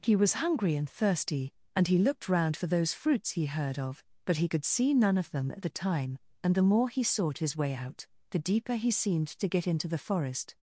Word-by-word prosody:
He 225 Hz, -2 st, +5 dB
was 200 Hz, -1 st, +3 dB
hungry 285 Hz, -, +1 dB
and 145 Hz, 0 st, -3 dB
thirsty, 150 Hz, -9 st, -1 dB, 0.2 s
and 185 Hz, -2 st, +4 dB
he 180 Hz, 0 st, +4 dB
looked 275 Hz, +10 st, +1 dB
round 165 Hz, -4 st, +2 dB
for -, -, -4 dB
those 170 Hz, -1 st, +1 dB
fruits 290 Hz, -3 st, 0 dB
he 165 Hz, -4 st, -2 dB
heard 145 Hz, -2 st, -3 dB
of; 135 Hz, 0 st, -6 dB, 0.2 s
but 180 Hz, -3 st, +1 dB
he 170 Hz, +2 st, +1 dB
could 160 Hz, -3 st, -1 dB
see 265 Hz, +3 st, +3 dB
none 205 Hz, -6 st, +5 dB
of 180 Hz, -4 st, -1 dB
them 135 Hz, -2 st, -3 dB
at 195 Hz, -, -13 dB
the 170 Hz, -, -3 dB
time, 150 Hz, -7 st, -3 dB, 0.3 s
and 180 Hz, 0 st, +3 dB
the 190 Hz, -, +4 dB
more 220 Hz, +6 st, +5 dB
he 255 Hz, +1 st, -1 dB
sought 185 Hz, -, +1 dB
his 155 Hz, -3 st, -2 dB
way 145 Hz, -3 st, -1 dB
out, 130 Hz, +2 st, -10 dB, 0.2 s
the 180 Hz, -, 0 dB
deeper 225 Hz, +9 st, 0 dB
he 235 Hz, +2 st, 0 dB
seemed 190 Hz, -8 st, +1 dB
to 165 Hz, +5 st, -3 dB
get 180 Hz, -1 st, -1 dB
into 170 Hz, -1 st, 0 dB
the 165 Hz, -1 st, -3 dB
forest. 145 Hz, -7 st, -3 dB
175 Hz, 235 wpm, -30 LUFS, 150-205 Hz, 0.3 s, He